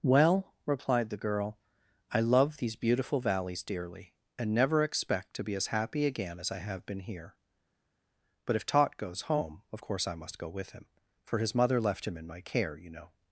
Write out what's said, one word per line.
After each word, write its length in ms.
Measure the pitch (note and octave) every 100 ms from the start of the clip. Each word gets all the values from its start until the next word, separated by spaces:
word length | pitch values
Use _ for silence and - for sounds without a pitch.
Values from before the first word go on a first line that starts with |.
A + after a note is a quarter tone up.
"Well," 520 | C3 C3+ D#3+ F#3+ - _
replied 460 | - C#3 - A#2+ A2+
the 120 | G#2+
girl, 360 | G#2+ G#2 G#2 - _ _ _ _ _
"I 100 | A2+
love 360 | A2+ B2+ C#3+ D3+
these 180 | A#2
beautiful 440 | G#2+ A#2 A#2+ - C#3
Valleys 420 | A#2+ F#2+ F2+ F2+
dearly, 540 | - F#2 F2 F2+ F#2 _ _
and 160 | - A2
never 320 | A2 C3+ D#3
expect 520 | D3+ - - F#2 -
to 80 | -
be 100 | G#2
as 140 | G2 -
happy 400 | A2 A2+ D3+ D3
again 320 | C3 F2+ E2+
as 120 | F2+
I 60 | G2
have 300 | G2+ F#2+ -
been 140 | G2
here. 340 | F#2+ F2+ E2+ _ _ _ _ _ _ _ _ _ _ _ -
But 100 | A2
if 100 | -
Tot 300 | D3 D3 -
goes 260 | F#2+ F2+
home 400 | - D3+ A2 D#2+ _
of 120 | G#2
course 280 | - F#2+ -
I 60 |
must 240 | E2 D#2+ -
go 100 | E2
with 220 | F#2+ F#2+
him, 160 | - - _ _ _ -
for 120 | G#2+
his 160 | A2+
mother 280 | B2 B2 B2+
left 260 | G#2+ F#2+ -
him 80 | E2
in 100 | E2
my 140 | E2+
care, 380 | - B2+ F2 D2+
you 120 | F2
know." 200 | D#2+ E2+ _ _